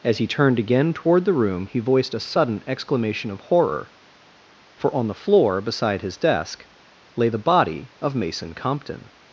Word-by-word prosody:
As 115 -3 +1
he 115 - 0
turned 135 +1 +3
again 125 +8 +2
toward 175 +3 +3
the 200 - +4
room 95 - -1
he 125 - -4
voiced 130 +1 +1
a - - -4
sudden 110 -2 0
exclamation 115 -5 -3
of 95 -1 -10
horror, 175 - 0 0.8
for - - -2
on 120 -4 -1
the 100 - -9
floor 200 - +4
beside 105 -2 -2
his 95 -2 -7
desk - - -1 0.5
lay 115 -1 +3
the 115 -1 -3
body 160 0 +2
of 145 -2 -3
Mason 80 -7 -5
Compton! 135 - -6
120 Hz, 175 wpm, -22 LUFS, 105-140 Hz, 0.8 s, the